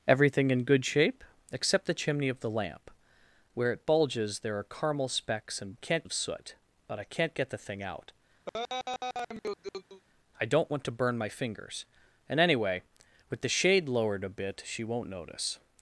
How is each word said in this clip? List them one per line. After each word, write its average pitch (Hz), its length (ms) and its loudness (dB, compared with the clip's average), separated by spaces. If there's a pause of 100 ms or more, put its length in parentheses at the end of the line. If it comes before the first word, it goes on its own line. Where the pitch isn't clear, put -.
"Everything 139 420 6
in 123 140 4
good 135 200 6
shape. 165 400 2 (300)
Except - 320 2
the 180 80 0
chimney 147 340 0
of 127 120 -2
the 117 100 -4
lamp. 107 400 -4 (640)
Where 120 180 2
it - 140 -6
bulges, 123 540 2
there 107 180 -4
are 104 60 -4
caramel 143 460 -2
specks - 520 -4
and 98 160 -10
can't - 300 -2
of - 100 -12
soot, - 420 -6 (320)
but 110 120 -6
I 101 60 -10
can't - 300 -2
get 139 160 -2
the - 60 -6
thing 101 260 -10
out; 92 300 -10 (2250)
I 120 60 2
don't 143 240 4
want 143 140 -2
to 127 80 -2
burn 120 260 0
my 107 120 -2
fingers; - 540 -8 (440)
and 139 100 0
anyway, 113 460 4 (440)
with - 140 -6
the 127 60 -2
shade 180 400 4
lowered 110 360 0
a 98 60 -4
bit 98 360 -6
she - 180 -6
won't 113 260 -4
notice. - 480 -8 (240)